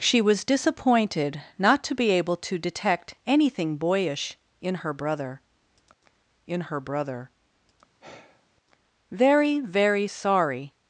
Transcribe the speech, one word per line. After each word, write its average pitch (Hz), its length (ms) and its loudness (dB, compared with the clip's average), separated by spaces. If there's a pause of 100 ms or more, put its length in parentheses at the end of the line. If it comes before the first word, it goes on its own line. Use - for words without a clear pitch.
She - 160 2
was 208 240 2
disappointed 208 1000 0 (160)
not 220 240 4
to - 120 -6
be 240 140 2
able 175 260 2
to 180 220 -6
detect 175 560 -2 (140)
anything 240 500 2
boyish 165 580 -2 (240)
in 180 220 -6
her 156 120 -6
brother 139 500 -6 (1000)
in 175 240 -6
her 143 120 -6
brother. 135 520 -6 (1800)
Very, 294 500 4
very 202 460 2
sorry. 165 720 0 (160)